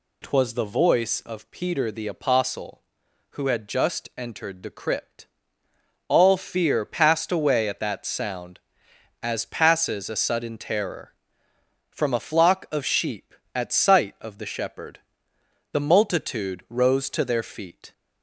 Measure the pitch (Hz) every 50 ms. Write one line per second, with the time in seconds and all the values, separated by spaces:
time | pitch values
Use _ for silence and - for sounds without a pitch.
0 | _ _ _ _ - - - 139 131 110 113 120 113 101 101 123 165 180 143 120
1 | 117 - - - _ - 113 107 - _ - - 180 180 175 143 123 113 101 110
2 | 107 104 95 _ - 139 127 131 127 - - 101 87 - - _ _ _ _ _
3 | _ _ _ _ _ _ _ - 139 135 123 113 107 104 - 127 139 175 - -
4 | _ - _ - 123 120 113 - 117 101 95 92 95 104 _ - - 165 135 85
5 | _ _ _ - - _ _ _ _ _ _ _ _ _ _ _ _ _ _ _
6 | _ _ 135 160 180 190 190 180 - - - 185 175 151 127 113 107 _ - -
7 | 165 151 160 - - - 185 165 151 143 127 117 110 104 101 _ 107 107 101 -
8 | - - - - 120 104 95 90 90 87 92 - _ _ _ _ _ _ _ _
9 | _ _ _ _ - 120 117 110 - _ - - 160 160 - - - - 110 101
10 | 95 - 110 - - - 120 117 117 117 113 110 - - 113 107 101 92 87 82
11 | 85 _ _ _ _ _ _ _ _ _ _ _ _ _ _ _ _ _ _ -
12 | 151 139 127 117 - - 156 165 165 175 185 185 - _ - 151 135 - - -
13 | - 151 117 98 _ _ - _ _ _ _ 127 120 - - - - - 196 175
14 | 113 98 _ _ - 110 101 101 107 - - - 107 95 _ - 85 76 73 -
15 | _ _ _ _ _ _ _ _ _ _ _ _ _ _ - 147 143 147 165 202
16 | 214 214 - 151 - - - 113 98 95 92 87 _ _ 120 120 123 127 135 135
17 | 135 - - - 139 120 120 117 113 - - - 101 87 - _ - - _ _
18 | _ _ _ _